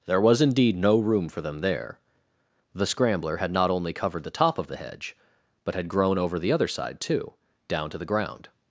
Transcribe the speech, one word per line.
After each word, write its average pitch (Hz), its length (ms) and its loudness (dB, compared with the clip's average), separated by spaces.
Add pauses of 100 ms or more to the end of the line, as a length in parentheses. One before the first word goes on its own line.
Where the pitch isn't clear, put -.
There 92 160 2
was 120 200 6
indeed 127 360 4
no 101 200 4
room 107 320 2
for 82 120 -8
them 76 180 -6
there. 78 400 -4 (720)
The 98 120 0
Scrambler 87 520 0
had 87 140 -2
not 92 180 2
only 87 240 0
covered 85 300 -4
the 82 80 -8
top - 260 0
of 80 100 -6
the 69 100 -10
hedge, - 380 -12 (480)
but 90 120 -4
had 90 120 -2
grown 95 300 2
over 87 220 -2
the 90 120 -2
other 143 160 2
side 62 320 -8
too, - 340 -4 (340)
down - 220 -4
to - 80 -10
the 82 80 -6
ground. 104 440 -4 (200)